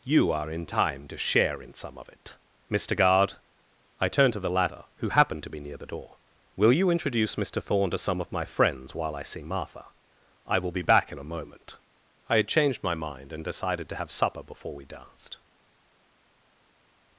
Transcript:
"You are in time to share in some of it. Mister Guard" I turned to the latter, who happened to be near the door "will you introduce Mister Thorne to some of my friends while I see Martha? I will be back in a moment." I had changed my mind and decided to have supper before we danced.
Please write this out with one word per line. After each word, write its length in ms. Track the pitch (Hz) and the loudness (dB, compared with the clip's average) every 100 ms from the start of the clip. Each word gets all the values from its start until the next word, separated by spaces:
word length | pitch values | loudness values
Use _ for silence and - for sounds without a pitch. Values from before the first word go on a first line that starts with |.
"You 280 | 123 151 92 | 4 4 4
are 180 | 78 78 | 0 -2
in 160 | 82 | -6
time 420 | 85 113 90 69 71 | -4 0 0 -2 -10
to 80 | - | -6
share 440 | - 123 87 71 | 0 2 2 -2
in 140 | 64 | -10
some 240 | - 73 65 | -12 -12 -12
of 100 | - | -18
it. 260 | - - - _ _ _ | -18 -18 -20 _ _ _
Mister 240 | 104 - | -2 0
Guard" 400 | 98 92 95 98 - _ _ _ _ _ _ | 4 6 6 4 -2 _ _ _ _ _ _
I 100 | 92 | 0
turned 240 | - 131 | 4 4
to 60 | 107 | 4
the 100 | 90 | 0
latter, 360 | 92 90 73 - | 2 0 -2 -20
who 140 | _ 104 | _ 2
happened 340 | 147 147 80 | 4 4 0
to 60 | 73 | -8
be 100 | 76 | -10
near 180 | 73 71 | -10 -10
the 80 | |
door 320 | - 82 67 - _ _ _ | -8 -10 -10 -20 _ _ _
"will 180 | - 107 | 2 4
you 160 | 147 190 | 6 4
introduce 480 | 170 143 120 110 - | 2 0 0 0 0
Mister 240 | 101 - | -2 -4
Thorne 300 | - 104 95 | 0 0 2
to 80 | 90 | 0
some 200 | - 90 | -2 -2
of 120 | 87 | -2
my 120 | 87 | -4
friends 520 | 80 - 107 67 67 | -4 0 0 0 -10
while 200 | 82 80 | -6 -4
I 60 | 71 | -4
see 220 | 71 - | -8 -10
Martha? 480 | 76 92 76 - - _ _ _ _ _ | -4 -4 -4 -10 -20 _ _ _ _ _
I 140 | - 95 | -2 -2
will 140 | 90 | 0
be 100 | 87 | -2
back 300 | 82 113 - | 4 4 4
in 80 | 73 | -12
a 140 | 71 | -8
moment." 440 | 82 71 - - - _ _ _ _ _ | -8 -8 -14 -20 -20 _ _ _ _ _
I 80 | 117 | 2
had 100 | 107 | 4
changed 360 | 160 147 123 | 2 2 0
my 120 | 92 | -2
mind 360 | 82 78 67 69 | -2 -4 -8 -10
and 140 | 78 | -8
decided 420 | 82 - 92 87 82 | -6 -4 -2 -4 -4
to 60 | |
have 140 | 90 87 | -6 -2
supper 320 | - 107 - | 0 0 -2
before 320 | 73 76 82 | -14 -12 -10
we 120 | 71 | -10
danced. 540 | 69 69 62 - - - _ _ _ _ _ _ _ _ _ _ _ _ _ _ _ _ _ | -12 -16 -18 -20 -18 -18 _ _ _ _ _ _ _ _ _ _ _ _ _ _ _ _ _